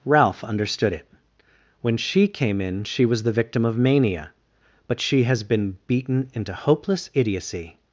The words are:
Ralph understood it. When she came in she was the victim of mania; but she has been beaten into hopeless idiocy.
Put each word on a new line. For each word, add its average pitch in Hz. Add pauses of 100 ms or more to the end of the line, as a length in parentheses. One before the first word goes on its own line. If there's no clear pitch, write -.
Ralph 131
understood 104
it. 82 (720)
When 117
she 196
came 107
in 95
she 123
was 113
the 113
victim 117
of 113
mania; 120 (560)
but -
she 135
has 117
been 101 (100)
beaten 131
into 104
hopeless 156
idiocy. 92 (140)